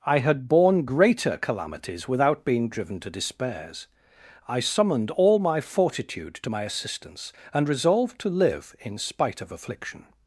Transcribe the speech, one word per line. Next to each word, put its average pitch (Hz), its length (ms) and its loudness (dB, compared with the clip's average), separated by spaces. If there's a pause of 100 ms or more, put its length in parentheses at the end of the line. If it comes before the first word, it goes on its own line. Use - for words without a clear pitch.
"I 143 160 2
had 135 280 0
borne 175 360 6
greater 139 540 2
calamities 85 680 -6
without 139 380 2
being 120 240 2
driven 95 320 -6
to - 80 -10
despairs; 90 800 -8 (600)
I 123 120 -2
summoned 127 520 2
all 208 280 6
my 160 220 2
fortitude - 720 -2
to - 140 -10
my 107 160 -4
assistance, - 720 -10 (200)
and 147 140 2
resolved 170 520 2
to 202 100 -2
live 170 500 0
in 107 180 -10
spite - 420 -4
of - 120 -12
affliction. - 540 -12 (200)